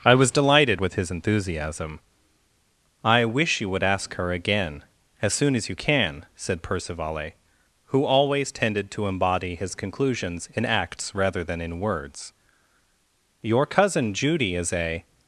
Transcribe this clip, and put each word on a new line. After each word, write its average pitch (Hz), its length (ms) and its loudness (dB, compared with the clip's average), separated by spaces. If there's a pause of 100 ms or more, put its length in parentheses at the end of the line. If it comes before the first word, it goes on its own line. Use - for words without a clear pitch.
I 120 120 10
was 131 160 6
delighted 139 500 4
with 92 160 -2
his 92 160 -2
enthusiasm. 82 880 -2 (1040)
"I 117 220 6
wish 135 360 0
you 104 100 -2
would 95 120 0
ask 98 320 0
her 90 160 -2
again, 87 540 -2 (360)
as 104 140 0
soon 143 220 2
as 107 120 -4
you 95 60 -8
can," 92 500 0 (120)
said 90 260 -4
Percivale, 80 720 -6 (540)
who 135 180 0
always 139 480 2
tended 101 400 -2
to 104 160 -2
embody 92 480 0
his 95 180 -8
conclusions 101 800 -4
in 113 100 -2
acts 107 520 -4
rather 95 260 0
than 85 180 -4
in 85 200 -6
words. 80 520 -6 (1120)
"Your 120 240 2
cousin 156 480 2
Judy 135 400 0
is 87 180 -2
a 85 320 -4 (220)